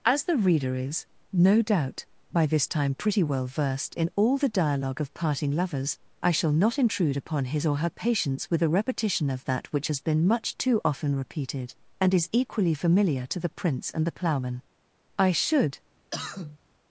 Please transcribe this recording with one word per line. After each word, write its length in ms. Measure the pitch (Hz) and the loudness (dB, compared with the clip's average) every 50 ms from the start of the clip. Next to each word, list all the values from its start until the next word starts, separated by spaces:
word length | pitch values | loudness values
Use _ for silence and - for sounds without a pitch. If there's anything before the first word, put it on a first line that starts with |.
| _ | _
As 200 | 226 277 285 - | 2 2 2 0
the 140 | - 339 | 0 0
reader 360 | 247 196 185 170 151 135 127 127 | 2 4 4 4 2 2 0 -2
is, 320 | 127 127 135 160 - - _ - - - _ | -2 -4 -4 -6 -8 -10 _ -20 -20 -16 _
no 300 | - 180 175 190 208 226 | 2 4 6 6 6 4
doubt, 460 | 214 - 214 170 139 131 - - - _ - - _ _ | 4 2 2 0 0 -2 -4 -10 -16 _ -20 -20 _ _
by 160 | - 170 160 | 0 0 2
this 200 | 143 156 151 - | 2 2 0 0
time 280 | - - 156 143 139 135 | 0 0 0 0 0 -2
pretty 260 | - - 214 190 214 | 0 -2 0 2 2
well 240 | 165 147 139 131 131 | 0 0 0 -2 -2
versed 480 | 127 - - 147 135 131 135 - - - | -4 -2 -2 -2 0 -2 -4 -6 -8 -2
in 160 | - 160 165 _ | -2 -2 -2 _
all 240 | - 208 240 269 269 | 0 2 2 2 0
the 100 | - 247 | 0 0
dialogue 500 | - 190 160 147 143 139 131 135 135 - | 0 0 0 2 0 0 -2 -4 -2 -4
of 140 | 151 - _ | -4 -6 _
parting 380 | - 170 156 143 - 151 139 | -4 -2 -2 0 0 0 -2
lovers, 480 | 143 160 180 180 - 135 135 139 - _ - - _ _ - | 0 0 -2 -2 -2 -4 -4 -4 -8 _ -14 -20 _ _ -2
I 80 | 180 | 0
shall 200 | 165 - - 151 | 0 2 0 2
not 280 | 147 156 190 226 - - | 2 2 2 2 2 2
intrude 380 | 254 226 - - 180 147 135 | 0 0 2 0 0 0 0
upon 280 | 139 - - 160 147 131 | -2 -4 -4 -4 -2 -2
his 220 | 123 147 151 143 | -2 -2 0 0
or 100 | 156 143 | 0 0
her 120 | 143 156 170 | 0 -2 -4
patience 600 | _ - - 240 233 - - 139 131 - - - | _ -2 -2 -2 0 0 0 -2 -4 -4 -2 -2
with 140 | 175 151 170 | 0 0 2
a 60 | 151 | 2
repetition 600 | 156 190 220 - 247 - - 208 - - 151 139 | 2 2 0 0 -4 -2 -2 -2 -2 0 0 -2
of 160 | 131 131 - | -2 -2 -2
that 260 | - 131 123 - - | -2 -2 -2 -4 -4
which 180 | - 143 - | -4 -4 -2
has 120 | - 151 - | -2 -6 -4
been 260 | _ 165 151 156 165 | _ 0 2 2 4
much 320 | 185 226 226 - - - | 2 2 0 -2 -8 -8
too 240 | - - 254 240 214 - | -4 0 0 0 2 2
often 320 | 156 143 - - 143 143 | 0 -2 0 -2 -2 0
repeated, 580 | 135 131 _ - 156 135 - - 135 127 123 - _ - - - _ | -2 -4 _ -6 -6 -6 -4 -6 -6 -8 -8 -12 _ -20 -20 -4 _
and 140 | 190 185 185 | 2 4 4
is 140 | 175 160 - | 2 0 2
equally 440 | - 240 254 - - 226 190 170 156 | 0 -2 -2 0 -2 0 2 2 0
familiar 520 | 143 - 170 170 202 208 180 139 127 127 | 2 2 4 4 4 4 2 0 -2 -4
to 140 | - - 170 | -6 -6 -4
the 80 | 156 170 | -6 -6
prince 420 | _ - - 170 135 127 - - | _ -2 -2 -2 -2 -2 -6 -6
and 140 | - - 156 | -4 -2 -2
the 80 | 165 | -2
ploughman. 500 | - - 180 170 151 135 127 127 127 123 _ _ _ _ _ _ _ _ _ _ _ - | -2 -2 -2 0 0 0 -2 -4 -6 -6 _ _ _ _ _ _ _ _ _ _ _ 2
I 140 | 196 185 | 2 2
should 480 | 175 - - - 311 294 190 143 - - _ _ _ _ _ _ - - - - - 196 170 147 151 _ _ _ _ _ _ _ | 2 0 -2 2 2 2 2 2 -2 -6 _ _ _ _ _ _ -10 -8 -8 -10 -10 -10 -12 -12 -14 _ _ _ _ _ _ _